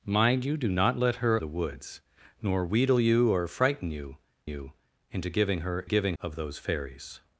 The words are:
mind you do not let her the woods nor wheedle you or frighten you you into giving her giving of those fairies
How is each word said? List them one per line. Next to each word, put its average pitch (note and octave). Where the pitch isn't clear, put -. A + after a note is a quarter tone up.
mind A#2
you D3
do C3
not G2
let B2
her A#2
the E2+
woods D2+
nor F#2+
wheedle B2
you A#2
or F2+
frighten C3
you C#2+
you C#2
into F2+
giving F#2+
her F2+
giving G2
of D2+
those D2+
fairies C#2